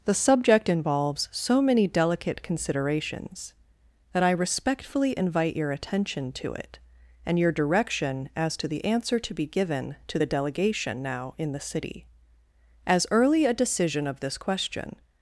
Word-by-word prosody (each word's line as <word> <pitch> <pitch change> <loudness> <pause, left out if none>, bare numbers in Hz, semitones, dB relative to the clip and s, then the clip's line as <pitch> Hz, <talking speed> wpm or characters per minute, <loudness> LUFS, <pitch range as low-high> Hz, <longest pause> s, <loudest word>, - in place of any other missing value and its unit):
The 205 - +3
subject 250 -2 +6
involves 145 -4 0
so 255 +2 +2
many 245 -7 +5
delicate 170 -1 0
considerations, 155 -3 -4 0.6
that 180 0 +2
I 180 - +6
respectfully 260 +9 0
invite 165 -3 0
your 150 -2 -2
attention 145 -3 -3
to 60 - -6
it, - - -12 0.4
and 170 - 0
your 170 0 +4
direction 150 - 0
as 160 0 -1
to 155 - -3
the 150 -1 -6
answer 235 +3 +1
to 220 - -7
be 160 -6 -3
given 150 -4 -3
to 165 - -3
the 155 -2 +2
delegation 145 - -1
now 130 -1 -6
in 155 -2 -4
the 140 - -7
city. 65 - -7 0.8
As 180 -1 +4
early 275 +8 +5
a 250 - +4
decision 175 - +1
of 140 -1 -6
this 135 0 -4
question 190 -1 -4
170 Hz, 155 wpm, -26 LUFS, 145-215 Hz, 0.8 s, subject